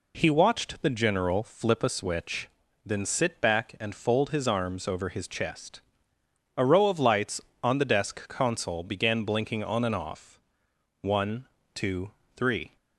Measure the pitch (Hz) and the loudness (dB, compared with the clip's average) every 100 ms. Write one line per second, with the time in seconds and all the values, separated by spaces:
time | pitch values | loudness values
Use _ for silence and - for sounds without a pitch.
0 | _ - 165 147 202 233 - - 160 113 | _ 0 2 6 4 4 -8 -2 -2 2
1 | 113 98 90 92 113 - 113 113 131 - | 2 2 0 0 -4 -4 0 2 0 -2
2 | 95 85 - - - _ _ _ 104 101 | -4 -4 -4 -10 -10 _ _ _ -6 -4
3 | 98 - 175 - 113 107 - - 107 - | -2 0 -2 2 2 2 -2 -10 -10 -4
4 | - 123 135 147 123 101 90 92 - 90 | 0 2 2 -2 0 0 0 -4 -4 -4
5 | 92 101 - - 87 - - - _ _ | -4 -6 -8 -6 -6 -8 -18 -20 _ _
6 | _ _ _ _ _ - 131 175 208 175 | _ _ _ _ _ -2 4 6 4 4
7 | 123 104 104 - - _ 120 139 135 104 | 4 4 0 -8 -12 _ 0 0 2 2
8 | 101 - - - 127 113 - 85 90 98 | 0 -10 -16 -2 0 0 -6 -6 -8 -2
9 | 113 113 104 107 110 110 95 113 120 101 | 0 0 0 -2 -2 -4 -2 -2 0 -2
10 | 78 - - _ _ _ _ _ _ _ | -6 -12 -18 _ _ _ _ _ _ _
11 | 98 101 101 113 131 _ _ - 101 92 | 0 0 0 -4 -12 _ _ -6 -4 -4
12 | 95 _ _ - 123 104 - _ _ | -8 _ _ -4 -2 -2 -6 _ _